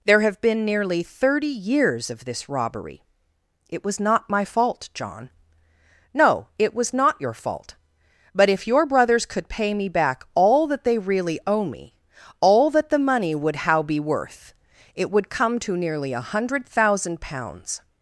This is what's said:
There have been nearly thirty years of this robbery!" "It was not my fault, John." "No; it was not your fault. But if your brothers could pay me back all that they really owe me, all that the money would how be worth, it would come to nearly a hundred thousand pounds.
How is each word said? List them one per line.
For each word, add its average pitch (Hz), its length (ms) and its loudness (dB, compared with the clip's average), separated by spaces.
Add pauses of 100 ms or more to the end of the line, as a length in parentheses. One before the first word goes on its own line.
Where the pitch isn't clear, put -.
There 208 160 6
have 214 200 0
been 220 240 0
nearly 202 380 -2
thirty 285 500 0
years 202 560 0
of 120 160 -12
this 123 240 -8
robbery!" 113 540 -6 (680)
"It - 160 -8
was 202 140 -4
not 208 320 0
my 202 140 0
fault, 233 500 -2
John." 113 360 -12 (840)
"No; 202 340 2 (100)
it 214 160 0
was 233 200 -4
not 254 260 0
your 120 140 -4
fault. - 420 -8 (600)
But 196 120 6
if 196 200 0
your 285 180 4
brothers 247 400 2
could - 240 -8
pay 208 240 -2
me 202 160 -4
back 156 340 0 (120)
all 254 320 4
that 285 160 -4
they 233 160 0
really 185 480 -2
owe 208 180 0
me, 104 320 -12 (420)
all 220 300 6
that 302 200 2
the 294 100 2
money 254 340 0
would 147 320 -2
how 160 160 4
be 151 180 -2
worth, 147 540 -6 (400)
it 175 160 -4
would 196 200 0
come 240 320 -2
to 190 140 -4
nearly 156 380 -4
a 120 80 -6
hundred 247 480 -4
thousand 202 500 0
pounds. 107 640 -12 (200)